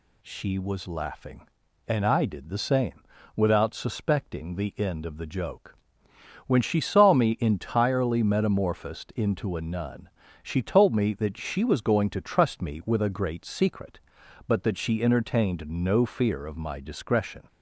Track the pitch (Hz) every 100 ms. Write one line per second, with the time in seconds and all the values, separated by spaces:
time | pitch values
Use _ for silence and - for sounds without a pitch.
0 | _ _ - - 101 95 95 95 - 82
1 | 73 - - 62 - _ _ _ - 110
2 | 101 147 123 73 71 98 - 135 113 -
3 | _ - - - 107 107 95 - 117 -
4 | - 147 - 69 80 90 104 - 101 82
5 | 80 76 80 87 82 - - _ _ _
6 | _ - - - - 127 - 165 - 202
7 | 202 143 113 110 113 101 - 120 120 131
8 | 123 120 107 104 107 98 92 85 78 82
9 | - - 104 95 101 85 80 87 73 64
10 | 85 _ - - - 135 - 190 202 110
11 | 104 101 107 - - - 120 143 - 104
12 | 101 95 - - 165 - 82 76 113 113
13 | 104 98 90 85 - - 190 - - -
14 | _ _ - - - 110 113 98 - 110
15 | 120 120 113 120 101 85 76 82 90 107
16 | 123 - 120 69 73 78 78 69 71 80
17 | - 117 - - - _